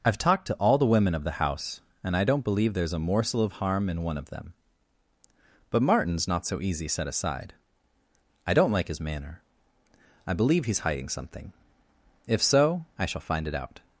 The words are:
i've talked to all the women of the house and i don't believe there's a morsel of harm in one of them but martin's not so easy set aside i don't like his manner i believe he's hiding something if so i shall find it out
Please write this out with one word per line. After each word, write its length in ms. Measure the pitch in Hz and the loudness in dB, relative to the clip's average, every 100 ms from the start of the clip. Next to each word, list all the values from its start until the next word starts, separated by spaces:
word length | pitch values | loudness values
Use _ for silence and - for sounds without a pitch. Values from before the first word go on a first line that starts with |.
i've 140 | 120 104 | 2 2
talked 300 | 165 196 - | 2 2 0
to 80 | |
all 240 | - 101 139 | 2 4 6
the 80 | 131 | 6
women 260 | 110 98 | 6 4
of 100 | 82 | 2
the 160 | 76 - | -2 -2
house 420 | 76 69 - - _ _ | -2 -2 -8 -14 _ _
and 140 | 92 90 | -2 0
i 60 | |
don't 200 | 101 143 | 2 0
believe 300 | 120 101 110 | 0 0 0
there's 200 | 95 85 | 0 -2
a 60 | 85 | -2
morsel 440 | 82 104 113 120 | 0 0 0 -2
of 100 | 107 | -2
harm 340 | - 98 95 98 | -2 -2 0 -2
in 140 | 85 | -2
one 160 | 82 73 | -2 -4
of 140 | 69 | -8
them 220 | 71 82 - _ _ _ _ _ _ _ _ _ _ _ | -14 -14 -20 _ _ _ _ _ _ _ _ _ _ _
but 140 | 117 | 0
martin's 440 | 139 226 - 85 - | 4 2 2 -2 0
not 160 | 87 | -2
so 160 | - 82 | -2 -4
easy 280 | 95 80 76 | -4 -4 -4
set 200 | - 73 | -4 -4
aside 460 | - 85 67 - - _ _ _ _ _ _ _ _ - | -4 -4 -6 -10 -18 _ _ _ _ _ _ _ _ 0
i 80 | |
don't 160 | 95 170 | 2 4
like 160 | 101 85 | 0 -2
his 120 | 78 | -6
manner 440 | 78 76 73 80 _ _ _ _ _ _ _ _ | -6 -6 -8 -14 _ _ _ _ _ _ _ _
i 80 | - | -6
believe 320 | 87 123 170 | 0 2 2
he's 240 | 120 104 82 | 0 -2 -2
hiding 200 | 71 65 | -4 -6
something 440 | - 67 - - - _ _ _ _ _ _ | -10 -10 -14 -16 -18 _ _ _ _ _ _
if 160 | - 110 | -2 0
so 460 | - 139 151 175 160 - | 4 6 4 2 -8 -6
i 80 | |
shall 160 | 92 78 | -4 -4
find 260 | - 80 78 | -2 -2 -2
it 60 | |
out 280 | 71 67 - _ _ | -6 -8 -14 _ _